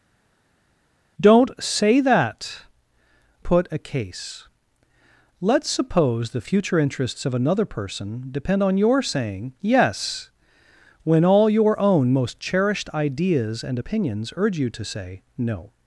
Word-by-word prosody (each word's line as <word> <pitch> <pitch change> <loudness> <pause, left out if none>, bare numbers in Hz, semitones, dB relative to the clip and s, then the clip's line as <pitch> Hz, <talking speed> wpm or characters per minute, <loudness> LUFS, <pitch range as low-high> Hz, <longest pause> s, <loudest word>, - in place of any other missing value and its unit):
"Don't 225 +4 +8
say 215 +6 +3
that! 255 -6 0 0.7
Put 175 0 +1
a 155 - -5
case. 115 -13 -9 0.9
Let's 295 - +1
suppose 130 - 0
the 125 - -5
future 190 - -1
interests 135 -4 -3
of 140 - -3
another 155 - 0
person 110 - -9
depend 185 +8 -2
on 190 -1 +2
your 235 +7 +3
saying, 125 - -5
Yes 265 - +1 0.7
when 160 +1 +3
all 205 +4 +6
your 215 0 +2
own 165 -11 +3
most 130 -4 -1
cherished 195 +2 -1
ideas 145 -6 -2
and 125 -2 -6
opinions 120 - -5
urge 200 -1 -1
you 135 -3 -1
to 110 -1 -11
say, 95 -1 -10 0.2
No. 115 -8 -6
160 Hz, 125 wpm, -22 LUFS, -, 0.9 s, Don't